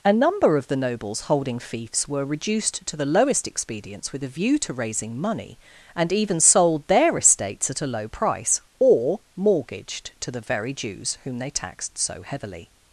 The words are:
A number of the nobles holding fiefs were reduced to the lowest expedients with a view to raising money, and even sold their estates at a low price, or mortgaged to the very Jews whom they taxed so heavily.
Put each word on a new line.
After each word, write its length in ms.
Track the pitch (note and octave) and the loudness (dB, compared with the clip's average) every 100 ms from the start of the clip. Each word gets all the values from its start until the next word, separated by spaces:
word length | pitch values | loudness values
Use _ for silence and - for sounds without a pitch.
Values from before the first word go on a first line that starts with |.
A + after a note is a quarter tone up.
A 80 | G3+ | 6
number 460 | G#3+ D4 G4+ C#4 D3 | 6 4 6 4 4
of 80 | |
the 100 | - | 0
nobles 460 | C#3 C3 A#2+ G#2 G#2+ | -2 -2 -2 -6 -6
holding 380 | - D3 C3 A#2 | 0 0 0 -6
fiefs 480 | - A2+ A#2 - - | -6 -8 -4 -4 -2
were 180 | C#3+ | -4
reduced 560 | C#3 D3+ - A3 - - - | -2 -4 -2 0 -2 -6 -10
to 80 | |
the 100 | D3+ | -4
lowest 440 | C#3+ F3 C#4 A3 - | 2 4 4 2 -2
expedients 640 | - - A2 G2 G2+ - | -8 -8 -10 -10 -12 -10
with 100 | C3+ | -8
a 60 | C3+ | -8
view 280 | C#3 G#3+ D4 | -2 0 0
to 140 | - | 0
raising 460 | B2+ A2+ A2 A2 A#2 | -4 -4 -4 -6 -4
money, 400 | G3+ F3 F#2 - - - - F3 | -4 -4 -8 -18 -20 -20 -12 -4
and 160 | E3+ | 0
even 260 | G3+ G#3+ E3 | 0 0 4
sold 480 | - G3+ E3+ D#3 - | 6 6 4 2 2
their 320 | G3 E4 B3 | 4 4 4
estates 500 | - - G#2 A2 - | 2 2 -2 -4 -6
at 120 | C3+ | -4
a 60 | C#3+ | -4
low 200 | A#2 A2 | -4 -6
price, 540 | - G#3 G2 G#2+ - _ _ | -2 -2 0 -2 -2 _ _
or 400 | C4 D3+ B2 F#3+ _ | 6 6 4 -2 _
mortgaged 800 | - G3+ F3 - G2 - - - _ | 0 2 2 0 -12 -10 -12 -12 _
to 100 | - | -8
the 100 | A#2+ | -8
very 320 | - A#2 A#2 | -4 -2 -2
Jews 460 | C#3 A2+ G2 A#2 - | -6 -8 -6 -8 -8
whom 140 | C#3 A#2+ | -8 -8
they 120 | C3+ | -6
taxed 480 | - F#2 - - - | -6 -8 -10 -12 -6
so 240 | - - | -6 -6
heavily. 480 | F#2 C#3 A2 F2 - _ _ | -10 -10 -10 -14 -16 _ _